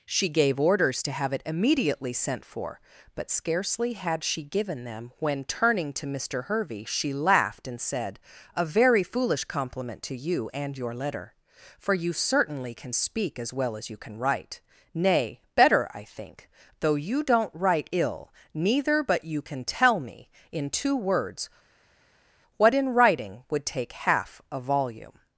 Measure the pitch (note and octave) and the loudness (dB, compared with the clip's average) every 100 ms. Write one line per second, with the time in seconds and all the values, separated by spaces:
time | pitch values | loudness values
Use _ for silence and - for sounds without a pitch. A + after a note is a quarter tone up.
0 | - - F#3 D3+ C#3+ C3+ D#3 G3+ D3+ B2+ | -4 -2 2 4 4 4 2 4 2 0
1 | D3 C3+ C3+ C3 - D#3+ A#3 D4+ E3+ - | -4 -2 -2 -2 -4 0 2 2 2 0
2 | C3 B2 - B2+ - A#2 F2 - _ - | -4 -4 -4 -4 -6 -8 -8 -10 _ -20
3 | - - - - - E3+ G3 - A#3+ G#3 | -16 -10 -6 -4 -2 -2 -2 -2 -4 -2
4 | F3 D#3+ - - D3 F#3+ G#3 C#3 A#2+ A2 | -2 -2 -2 -6 -2 -2 -2 -6 -6 -8
5 | A#2+ - D3+ C#3 C3+ - A#3 A3 D3 - | -10 -4 -2 -2 -4 0 2 2 -2 -6
6 | C#3+ C#3 - C3 B2 A3 E3+ G#2+ A2 - | -6 -6 -4 -6 -2 -4 -4 -8 -6 -4
7 | D3 C#3 E3 F#3 G#2 - C3+ A#2+ - C3+ | -2 0 4 4 4 -4 -12 -8 -6 -4
8 | G#2+ G2 - - - - E3 F3+ B3+ A3+ | -4 -8 -20 -20 -8 -4 0 4 4 4
9 | F3 B3 B3 C#3+ - D#3+ C3 - B2 G#2 | 2 -2 0 0 -2 -4 -4 -6 -8 -10
10 | - B2+ D3 E3 A2 C#3 C#3+ C3+ A#2+ A#2+ | -10 -6 -2 -2 -2 -4 -6 -4 -6 -4
11 | C#3+ B2 F2+ _ _ _ - - - F#3+ | -4 -6 -10 _ _ _ -20 -8 0 0
12 | E3+ E3 - C4+ A#3 C#3+ B2+ A#2+ B2+ A#2 | 0 -2 2 2 2 -4 -6 -10 -6 -6
13 | - A3+ F#3 - A#2 B2+ B2+ A2 - G#2+ | -4 -2 -4 -4 -6 -2 -2 -2 -10 -12
14 | - G#2+ B2+ A#2 - - _ _ _ D#3+ | -12 -4 -2 -2 -4 -18 _ _ _ 0
15 | F#3+ E3 A2+ - _ - A#3+ E3 - - | 4 4 2 -8 _ 4 6 6 2 -8
16 | G#2 - F#2 - _ _ - _ D#3+ D3 | -12 -14 -14 -16 _ _ -20 _ 2 2
17 | D#3 C4+ D4+ A#3 A3 E3 F#3+ E3 - F3+ | 0 -2 2 2 2 0 2 2 0 0
18 | C#3 D#2+ C#2+ - _ D3+ F3+ C4+ C#4 D4+ | 0 -2 -12 -20 _ -2 2 2 2 0
19 | C4+ F3+ D#3+ D3+ - C3+ B2 - B3+ G#3 | 2 0 0 -6 -4 -8 -8 4 4 4
20 | B2 G#2+ - - _ - C#3+ - C#4 C#4 | -4 -12 -20 -20 _ -4 -4 -2 0 0
21 | F#3+ F3 F#2+ - - _ _ _ _ _ | 2 0 0 -8 -14 _ _ _ _ _
22 | _ _ _ _ _ _ A3 C#4 C4+ A#3+ | _ _ _ _ _ _ 6 6 2 6
23 | A#3 D3 G#2 G#2+ _ D3 - C3 B2 - | 6 4 -6 -12 _ -4 -2 -4 -6 -2
24 | - C#3+ - - _ C#3 B2+ C#3 C3 A2 | 2 2 0 -16 _ -8 0 0 0 -6
25 | G#2+ _ _ | -16 _ _